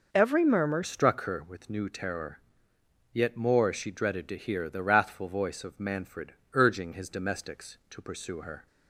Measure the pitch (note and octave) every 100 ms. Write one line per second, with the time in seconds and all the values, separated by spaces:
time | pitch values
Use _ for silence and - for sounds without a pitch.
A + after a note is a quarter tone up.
0 | _ G3 A3+ D4+ E4 G#3 D3+ D3+ F#3+ -
1 | C3 - - F2 D#2 F2+ - G#2+ G2 -
2 | F#2+ E2+ D2+ C#2+ _ _ _ _ _ _
3 | _ A#2 A#2 A#2 A#2 B2 G#2 F2+ G#2+ F2+
4 | G#2+ F#2 D#2+ F#2 - F#2+ D#2+ F#2+ F#2+ G#2
5 | - - F#2 G2 F#2 - F#2+ - G2 G2
6 | F#2 - - - _ C3+ B2 G2 E2+ E2+
7 | F#2 G2 F#2+ F#2+ - D2+ - - _ -
8 | - F2+ - E2+ D#2+ C#2+ _ _